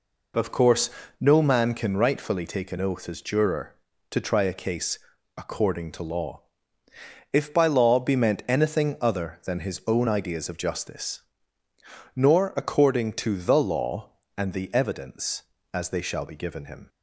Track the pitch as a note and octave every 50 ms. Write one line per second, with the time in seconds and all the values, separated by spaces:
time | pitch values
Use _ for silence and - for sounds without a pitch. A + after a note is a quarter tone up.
0 | _ _ _ _ _ _ - A#2 A2+ - - - B2+ B2 A#2 - - - - -
1 | - - _ _ B2+ C3+ D3+ D#3+ D#3 C#3+ C3 A#2+ A#2 A#2+ A#2 - - G2+ G2 G2
2 | A2 C3+ D3 - - - G#2 F#2 E2+ - - G2+ F#2 - F#2+ F2 F#2+ G2 F#2 -
3 | - - E2+ - _ - G2+ G#2+ G#2+ G2 E2+ D2 - - _ _ _ _ _ _
4 | _ _ - B2 - - - G#2+ G2 F#2+ E2+ - - G2+ F2+ E2 - - - -
5 | _ _ _ _ _ _ _ - - - - - A2 G2 F2+ F2 E2+ E2 - -
6 | E2+ D#2+ E2 F2 E2 C#2+ C#2+ - _ _ _ _ _ _ _ _ _ _ _ -
7 | - - - - _ _ - D3 D3 - - F3 E3 D#3+ D3 C3 A#2+ A#2 A#2+ B2+
8 | B2+ C3+ C#3 C3 A#2+ A2 G#2 - - - B2 C#3+ D3+ D3 - D#3 D3+ D3 C#3 -
9 | A#2+ A#2 G2 F#2 E2+ D#2+ - _ _ - F2+ F2 D#2+ G2 F2 - _ - A2+ A#2
10 | B2 A#2 G#2+ G#2 F#2+ F#2 E2 D#2+ D2+ - E2+ - - E2+ D#2+ - - - - -
11 | - - - - _ _ _ _ _ _ _ _ _ _ _ _ _ - - -
12 | - - _ B2 C3 C#3 D#3+ F3+ G3 F#3+ - - - - - - C#3+ C#3 B2 B2
13 | A2+ A2 G#2+ - - A2+ G2+ F#2 F2 G#2 C3 D#3 C3 F#2+ E2+ C#2+ A#1+ B1 C2 G#2
14 | - _ _ _ _ _ _ - G2+ F#2+ E2+ F#2+ F#2+ - - B2+ C3+ G#2+ - D2+
15 | C2+ C2 - - - - - - _ _ _ _ _ _ - F2+ E2+ - - F2+
16 | E2+ - - D#2 C#2+ D2 D#2 D2 - F2 - D#2 C#2+ C#2 C#2 - - _ _ _